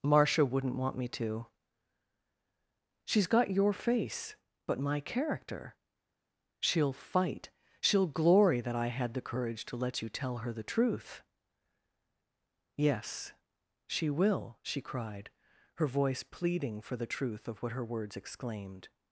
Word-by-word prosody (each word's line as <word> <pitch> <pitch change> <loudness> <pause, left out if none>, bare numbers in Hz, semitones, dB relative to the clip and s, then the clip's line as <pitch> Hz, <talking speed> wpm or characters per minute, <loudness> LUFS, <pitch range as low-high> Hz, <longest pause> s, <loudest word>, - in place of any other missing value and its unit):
Marcia 150 +1 +7
wouldn't 135 -1 0
want 130 0 -2
me 125 -1 -2
to! 115 -1 -4 1.6
She's 205 -4 +3
got 230 +1 +5
your 200 +2 +4
face 235 +2 -1 0.3
but - - -1
my 145 +1 0
character! 255 - -4 0.8
She'll 150 -5 +3
fight! 185 +7 -1 0.3
She'll 195 -2 +5
glory 170 -1 +6
that 120 0 -3
I 120 0 0
had 120 -1 -2
the 130 - -3
courage 115 -2 -4
to 120 - -6
let 125 +1 -2
you 115 - -5
tell 125 +1 -4
her 120 +1 -4
the 110 -1 -7
truth! 235 - 0 1.6
Yes, 145 -7 0 0.5
she 155 - 0
will," 160 - +1
she 140 - -3
cried, 110 -7 -7 0.5
her 155 - +2
voice 135 -1 0
pleading 170 -12 -3
for 125 +4 -6
the 120 -1 -4
truth 115 -5 -4
of 110 -3 -7
what 120 -1 -4
her 125 -1 -4
words 110 -3 -6
exclaimed. 100 -2 -9
130 Hz, 140 wpm, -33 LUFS, 115-160 Hz, 1.6 s, Marcia